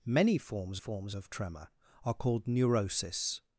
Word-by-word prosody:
Many 170 - +6
forms 95 -5 -6
forms 100 0 -6
of 100 -1 -9
tremor 85 -7 -7 0.3
are 115 - 0
called 115 -2 -1
neurosis. 120 -5 +2
110 Hz, 135 wpm, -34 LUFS, 95-120 Hz, 0.3 s, Many